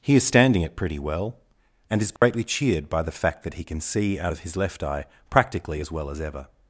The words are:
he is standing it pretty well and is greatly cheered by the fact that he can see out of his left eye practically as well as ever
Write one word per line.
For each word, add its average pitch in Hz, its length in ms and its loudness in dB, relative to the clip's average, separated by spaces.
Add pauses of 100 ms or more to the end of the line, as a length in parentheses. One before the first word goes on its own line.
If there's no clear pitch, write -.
he 143 120 4
is 127 100 6
standing 120 380 6
it 78 120 -4
pretty 76 220 -4
well 80 400 -4 (500)
and 107 140 0
is 104 100 -2
greatly 117 320 2
cheered 87 460 0
by 82 140 0
the 80 80 -4
fact - 320 -2
that 82 100 -6
he 85 100 -10
can 80 160 -6
see 98 400 -2
out 87 140 -2
of 76 80 -6
his 82 160 -12
left 95 260 -2
eye 71 260 -6 (220)
practically 80 520 0
as 76 120 -8
well 78 200 -6
as 73 100 -8
ever 71 280 -8 (220)